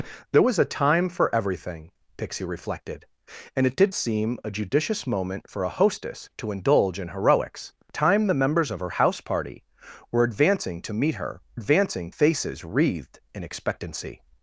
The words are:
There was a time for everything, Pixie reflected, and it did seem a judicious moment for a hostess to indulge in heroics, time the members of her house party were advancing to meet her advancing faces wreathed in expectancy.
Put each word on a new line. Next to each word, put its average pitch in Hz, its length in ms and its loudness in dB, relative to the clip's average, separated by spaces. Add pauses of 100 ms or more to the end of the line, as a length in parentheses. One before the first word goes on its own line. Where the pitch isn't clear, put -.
(300)
There 147 100 8
was 220 160 4
a 156 80 4
time 165 440 2
for 175 260 2
everything, 90 560 -2 (260)
Pixie - 260 -6
reflected, 87 600 -8 (500)
and 131 120 4
it 127 80 0
did 190 180 4
seem 110 480 -2
a 110 80 -6
judicious 117 560 -2
moment 95 420 -4
for 101 140 -6
a 90 60 -2
hostess - 600 0 (100)
to 110 120 -6
indulge 98 480 2
in 90 120 -8
heroics, 98 640 0 (180)
time 202 340 2
the 190 60 2
members 143 360 2
of 90 120 -6
her 90 80 -4
house 143 320 2
party 73 420 -4 (480)
were 120 140 4
advancing 113 560 0
to - 120 -8
meet 127 220 0
her 69 240 -8 (160)
advancing 117 560 0
faces 139 560 0
wreathed 92 540 -2 (160)
in 95 80 -8
expectancy. - 800 -8 (200)